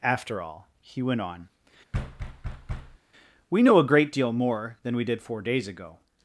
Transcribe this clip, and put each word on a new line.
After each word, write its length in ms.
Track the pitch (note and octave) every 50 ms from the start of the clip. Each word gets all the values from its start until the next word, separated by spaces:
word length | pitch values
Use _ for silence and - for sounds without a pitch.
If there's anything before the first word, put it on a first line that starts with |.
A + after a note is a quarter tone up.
| -
"After 380 | B2 B2 A#2+ - - A2+ F#2+
all," 260 | E2+ D#2 D#2 - - _ _ _
he 220 | _ - - C3+ B2
went 180 | B2+ B2+ A2+
on, 280 | G2 F2 E2+ F2 F2 _ _ _ _ _ _ - - _ - - - - - - - - - - - - - - - - - - - - - _ _ _ _ - - _ _ _ _ _
"we 140 | F3 G#3
know 160 | B3 C4 A3+ F3
a 80 | D3
great 240 | C3 D3 D3 D3+ D3
deal 220 | - C#3 C3 A#2
more 460 | A2+ A#2+ B2 B2 A#2 G#2+ A2 A2+ A2+ _
than 140 | _ B2 A#2+
we 80 | A#2+ A#2+
did 180 | A2+ A#2 A#2
four 200 | - - A#2 A2
days 260 | G2 A2+ B2 C3 G2+ G2+
ago. 300 | F#2 F2+ F2+ D#2+ D#2+ _ _ _ _ _